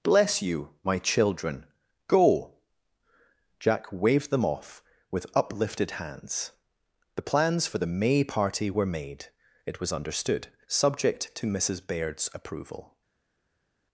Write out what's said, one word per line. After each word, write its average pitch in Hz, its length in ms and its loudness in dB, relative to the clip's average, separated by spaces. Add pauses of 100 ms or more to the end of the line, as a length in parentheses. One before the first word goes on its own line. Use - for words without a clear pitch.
"Bless 196 380 4
you, 80 320 -4 (100)
my 95 140 2
children! 90 680 0 (400)
Go!" 175 480 4 (1040)
Jack 110 320 0
waved 113 400 2
them 131 120 2
off - 380 -4 (300)
with 92 240 -4
uplifted 104 560 0
hands. - 600 -10 (640)
The - 120 -6
plans 165 400 0
for - 100 -6
the 87 80 0
May 110 380 2
Party 104 480 0
were 98 160 0
made, 73 400 -6 (400)
it - 140 -8
was 87 120 -4
understood, 76 560 -2 (200)
subject - 680 0
to - 100 -6
Missus 98 360 -2
Baird's 82 520 -4
approval. - 600 -12 (960)